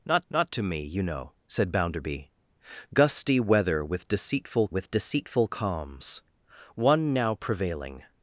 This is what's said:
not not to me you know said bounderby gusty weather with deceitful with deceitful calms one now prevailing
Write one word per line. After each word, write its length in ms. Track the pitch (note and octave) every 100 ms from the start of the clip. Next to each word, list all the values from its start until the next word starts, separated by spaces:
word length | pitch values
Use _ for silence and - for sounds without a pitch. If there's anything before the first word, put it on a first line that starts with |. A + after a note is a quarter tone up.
not 220 | - E3+ _
not 220 | D3+ E3+
to 100 | -
me 200 | G2 D#2+
you 220 | D2 F#2
know 300 | F2+ C#2+ C2 _ _
said 220 | - F#2+
bounderby 640 | F#2+ E2+ D#2+ D2+ C#2+ - _ _ _ - - - -
gusty 440 | C#3+ - - C3
weather 460 | G#2+ G#2+ F2+ D#2 D2+
with 220 | F2+ -
deceitful 600 | G#2 - C#3 - A#2+ G#2
with 200 | F#2 -
deceitful 580 | G#2+ - D3+ - B2+ A2
calms 720 | - G#2 E2+ D2 C#2 - - _ _ _ - - -
one 360 | A#2+ D#3 D#3
now 220 | C3 A#2
prevailing 720 | G#2+ - F#2+ F#2 D#2 C2+ C2+ - _